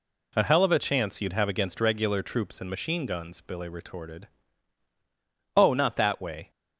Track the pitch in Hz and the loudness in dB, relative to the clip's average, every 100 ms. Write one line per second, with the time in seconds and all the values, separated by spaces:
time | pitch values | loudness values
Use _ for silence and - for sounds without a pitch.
0 | _ _ _ 110 101 160 185 165 - 139 | _ _ _ -2 4 4 6 2 2 0
1 | 101 - 98 95 101 98 95 - 113 110 | 0 -2 -2 0 0 0 -2 2 0 2
2 | 107 101 - 123 104 - 92 92 - 170 | 0 0 -2 -4 -2 -6 -6 -6 -4 -4
3 | 131 87 82 85 - 90 87 85 - 90 | -4 -6 -6 -14 -10 -8 -6 -8 -10 -10
4 | 82 80 101 _ _ _ _ _ _ _ | -10 -12 -16 _ _ _ _ _ _ _
5 | _ _ _ _ _ - 185 127 131 - | _ _ _ _ _ 4 4 4 0 2
6 | 107 98 90 78 85 _ _ | 0 0 -6 -8 -14 _ _